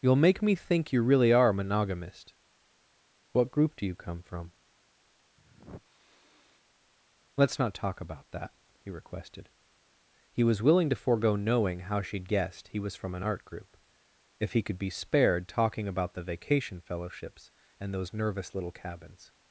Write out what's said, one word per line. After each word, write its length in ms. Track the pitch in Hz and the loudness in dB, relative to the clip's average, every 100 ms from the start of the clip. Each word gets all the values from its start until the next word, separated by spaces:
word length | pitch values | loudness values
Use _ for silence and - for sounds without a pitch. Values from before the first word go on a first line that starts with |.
"You'll 140 | 127 | 4
make 260 | 131 170 190 | 6 4 4
me 140 | 214 | 0
think 360 | 196 - 170 156 | 0 0 0 2
you 120 | 123 | 2
really 280 | 117 135 117 | 4 6 6
are 180 | 120 123 | 8 6
a 40 | |
monogamist. 800 | 98 98 104 101 90 87 - - _ _ _ _ _ _ _ _ _ _ | 4 0 0 0 -4 -8 -14 -20 _ _ _ _ _ _ _ _ _ _
What 180 | 127 123 | 0 0
group 240 | 147 151 | 2 0
do 100 | - | 0
you 80 | 98 | -6
come 300 | 87 - 87 | -6 -8 -10
from?" 280 | - 87 85 _ _ _ _ _ _ _ _ _ _ _ - - _ _ _ _ _ _ _ _ _ _ _ _ _ _ _ - | -10 -12 -12 _ _ _ _ _ _ _ _ _ _ _ -20 -20 _ _ _ _ _ _ _ _ _ _ _ _ _ _ _ 0
"Let's 220 | 139 - | 0 2
not 160 | 120 | -4
talk 260 | - 101 - | -2 -6 -6
about 300 | 87 76 - | -10 -12 -10
that," 240 | 87 87 _ _ _ | -10 -10 _ _ _
he 120 | 101 | -14
requested. 580 | 85 - 95 - - 92 _ _ _ _ _ _ _ _ | -14 -12 -14 -12 -18 -20 _ _ _ _ _ _ _ _
He 120 | - | 0
was 180 | 117 104 | 2 4
willing 260 | 120 180 160 | 4 4 2
to 40 | 120 | -2
forego 400 | - 117 110 104 | 0 2 2 2
knowing 440 | 104 123 101 90 | 0 2 0 -2
how 200 | 90 104 | -4 -4
she'd 300 | 92 101 92 | -4 -8 -2
guessed 380 | 101 87 - - | -2 -2 -8 -10
he 120 | 107 | -6
was 160 | 101 - | -6 -6
from 200 | 95 90 | -8 -4
an 80 | |
art 200 | 104 98 | -4 -4
group, 320 | - 85 - _ _ _ _ _ _ _ | -8 -14 -14 _ _ _ _ _ _ _
if 140 | 104 | -2
he 80 | 117 | -2
could 160 | - 90 | -2 -4
be 140 | 95 | -6
spared 560 | - - 147 117 87 92 | -6 -2 2 4 2 -2
talking 400 | - 113 110 101 | -2 -2 -2 -6
about 260 | 92 87 | -4 -4
the 80 | - | -6
Vacation 580 | 87 87 - 143 - 90 | -8 -10 -2 -2 -2 -14
Fellowships 680 | _ 87 90 - 82 - - _ _ _ | _ -8 -8 -12 -14 -16 -20 _ _ _
and 120 | 101 | -6
those 220 | 95 92 | -6 -6
nervous 400 | 110 107 98 - | -4 -4 -4 -6
little 180 | 95 87 | -8 -8
cabins. 600 | - 90 87 85 95 - _ _ | -10 -12 -12 -16 -20 -20 _ _